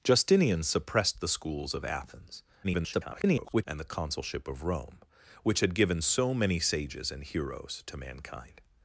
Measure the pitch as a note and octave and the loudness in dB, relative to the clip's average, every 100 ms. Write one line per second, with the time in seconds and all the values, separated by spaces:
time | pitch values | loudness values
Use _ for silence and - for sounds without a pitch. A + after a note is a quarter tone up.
0 | - B2 - G3 D3 E2 D#2+ F2 - A2+ | 6 4 6 6 6 2 2 -2 2 2
1 | G2 - E2+ - D#2 D2 C#2+ C#2+ B1 C#2 | 2 -2 -4 -2 -4 -4 -4 -6 -4 -6
2 | - - - - _ _ G2 F2+ E2 F2+ | -8 -16 -18 -20 _ _ -2 0 0 -2
3 | - A#1 G3+ D#3+ - A2+ - D2+ D2 - | -4 0 2 2 2 0 0 -8 -6 -4
4 | D#2 - - C#2+ C#2 C2 D#2+ F2 - - | -4 -4 -6 -6 -6 -4 -2 -2 -4 -18
5 | - _ - - A2+ G#2 G2+ F2+ G2 E2+ | -20 _ -20 -2 0 4 2 4 4 4
6 | - - B2+ C3 G2+ E2+ - D#2 C#2+ C2+ | 2 2 2 2 2 2 2 0 -4 -6
7 | - C#2 D2 E2+ C#2 B1+ - - - D2 | -8 -8 -4 -4 -4 -6 -10 -12 -12 -12
8 | C2 C2 - - - - _ _ | -12 -12 -12 -14 -14 -20 _ _